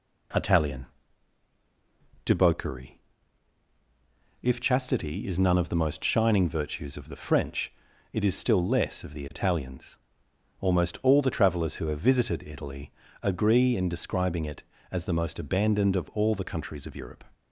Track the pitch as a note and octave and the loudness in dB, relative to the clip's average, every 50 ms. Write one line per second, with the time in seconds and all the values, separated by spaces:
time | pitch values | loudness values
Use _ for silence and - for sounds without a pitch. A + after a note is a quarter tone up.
0 | _ _ _ _ _ _ - F#2 - - G2 E2+ D#2 C#2+ C#2 B1+ B1 - _ _ | _ _ _ _ _ _ -2 -2 2 4 4 4 4 2 -4 -8 -10 -14 _ _
1 | _ _ _ _ _ _ _ _ _ _ _ _ _ _ _ _ _ _ _ _ | _ _ _ _ _ _ _ _ _ _ _ _ _ _ _ _ _ _ _ _
2 | _ _ - - _ - G#2 E2+ F#2 F2 E2+ - - D2 C2 B1+ C2+ - - _ | _ _ -20 -8 _ 0 4 6 6 4 4 2 -4 -6 -8 -8 -12 -16 -20 _
3 | _ _ _ _ _ _ _ _ _ _ _ _ _ _ _ _ _ _ _ _ | _ _ _ _ _ _ _ _ _ _ _ _ _ _ _ _ _ _ _ _
4 | _ _ _ _ _ _ _ _ - B2 A#2+ - - - B2+ C3+ - - C3+ - | _ _ _ _ _ _ _ _ 0 0 0 0 0 0 0 0 2 0 -2 -2
5 | - D2+ D#2 G2 - G#2 E2+ F2+ F#2 F#2 F2+ F2+ E2 D#2 F2+ E2+ E2 D2+ - - | -2 -4 -4 -4 -4 -2 0 2 4 4 4 2 2 0 0 0 0 0 -2 -4
6 | - - - A#2 A2 A2+ G#2+ G2 F#2 D#2+ D#2+ D#2+ D2 - - - D2+ C#2+ - D2 | -6 -2 0 2 2 4 4 4 2 2 0 -2 -4 -4 -6 -8 -8 -8 -8 -10
7 | C2+ D2 D2 - - - D#3+ C3+ D#2+ D2 - - - - _ _ _ _ _ _ | -10 -10 -12 -12 -2 0 2 2 2 0 -6 -8 -8 -8 _ _ _ _ _ _
8 | _ _ - A2+ F#2+ G2 F2+ - - - A2 F#2 F2 G2 B2+ A#2+ E2+ D#2 - - | _ _ -4 0 0 0 2 2 2 4 4 2 2 2 0 0 0 -2 -4 -10
9 | - D2 D2+ D#2 C#2 C#2 - - - F#2+ F2+ D#2+ C2+ C2 C2+ C2+ - - - _ | -12 -10 -8 -8 -10 -10 -6 -2 0 0 0 0 -2 -6 -10 -14 -16 -20 -20 _
10 | _ _ _ _ _ _ _ _ _ _ _ _ - F#2 F2+ F2+ F2 E2+ - - | _ _ _ _ _ _ _ _ _ _ _ _ 0 2 4 4 2 0 -2 0
11 | - B2+ C#3 C#3+ C3+ C3+ - - G#2+ F#2+ E2 F2 E2 D#2 - - F#2 D#2 D2+ D2+ | 2 4 4 4 2 0 2 4 2 2 4 0 -2 -2 -2 -4 -4 -4 -4 0
12 | E2 B2 C3 B2+ A#2 - F2+ C#2+ - D#2 D2 C#2+ D2+ C#2 C2+ C#2 D2 - _ _ | 2 2 2 2 0 0 -2 -4 -6 -12 -10 -10 -8 -8 -8 -10 -12 -14 _ _
13 | _ - - - - G#2 F2+ E2+ G#2+ G#2+ A2+ B2 B2+ B2+ A#2+ F#2+ F#2 F2+ E2+ - | _ -20 -20 -4 -4 -2 0 2 2 4 4 4 4 4 2 0 0 0 0 -2
14 | - - - F#2 F#2 F2+ E2 E2+ D#2 D2+ D2 - - _ _ _ _ _ - F2+ | -4 -2 0 0 0 0 0 -2 -4 -4 -6 -10 -16 _ _ _ _ _ -6 -4
15 | - - E2+ E2+ E2+ E2 - - D#2 - F2 F#2+ G#2+ A2 G#2 G#2 G2 G2+ G2 F#2 | -2 0 0 0 0 -2 -4 -6 -4 -2 0 0 2 2 2 2 2 2 2 0
16 | D#2 - - G#2+ G#2+ A2 A2 F#2+ F#2+ - - D#2+ - - D#2 C#2+ - D2 C#2 D2 | -2 -2 -2 0 0 0 0 -2 -4 -4 -4 -6 -6 -6 -10 -10 -10 -10 -10 -10
17 | B1+ B1 D2 _ - - - _ _ _ | -10 -10 -14 _ -20 -20 -20 _ _ _